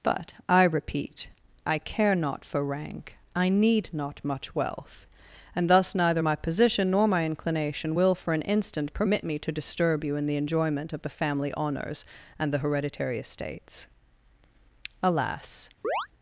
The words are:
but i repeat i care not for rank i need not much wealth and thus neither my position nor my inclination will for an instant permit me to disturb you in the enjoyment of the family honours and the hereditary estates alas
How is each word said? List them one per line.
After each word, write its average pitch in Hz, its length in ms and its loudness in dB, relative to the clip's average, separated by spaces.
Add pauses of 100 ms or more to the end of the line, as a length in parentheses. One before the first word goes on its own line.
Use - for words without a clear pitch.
but - 300 -2 (160)
i 185 140 6
repeat - 640 -2 (380)
i 156 120 0
care 202 380 2
not 156 280 -2
for 143 200 -2
rank 143 540 -8 (180)
i 180 140 2
need 208 440 4
not 143 300 -6
much 139 320 -4
wealth - 500 -4 (500)
and 175 140 0
thus 185 240 6
neither 170 300 2
my 156 160 2
position 190 540 2
nor 208 180 4
my 175 160 2
inclination 156 720 -2
will 185 200 4
for 165 200 -2
an 160 80 0
instant 196 500 -2
permit 208 320 0
me 151 140 -4
to - 140 -4
disturb 160 520 0
you 143 120 -2
in 147 100 -2
the 147 100 0
enjoyment 156 560 0
of - 80 -8
the 156 80 -8
family 143 460 -2
honours 147 500 -4 (340)
and 151 140 0
the 143 60 0
hereditary 143 600 -2
estates - 680 -10 (1160)
alas - 680 -2 (520)